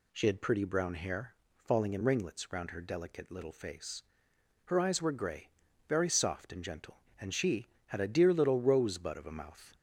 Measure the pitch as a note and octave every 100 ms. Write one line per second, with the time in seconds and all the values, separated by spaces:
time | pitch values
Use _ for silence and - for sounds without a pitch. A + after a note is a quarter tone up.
0 | _ - A2 G2 - G#2+ G2 F#2+ F2+ E2+
1 | F#2 F#2 B2 _ _ _ - A#2 G#2 G2
2 | A#2 C3+ F2 - - F2+ E2+ E2+ F2 F2
3 | E2+ - E2+ F2+ D#2+ - F2 D2 - -
4 | _ _ _ _ _ _ - F3+ F#3 F3+
5 | D#3+ B2+ F#2+ D2 - _ _ _ _ D3+
6 | F3 - G#2+ D2+ - F2+ F2 D#2+ - -
7 | _ _ G2 - F#3 A2 - _ _ G2+
8 | G2+ C3 F3+ E3+ C#3 B2+ B2 C3+ A#2 F2
9 | E2 D2+ D2+ D#2 D2 - - _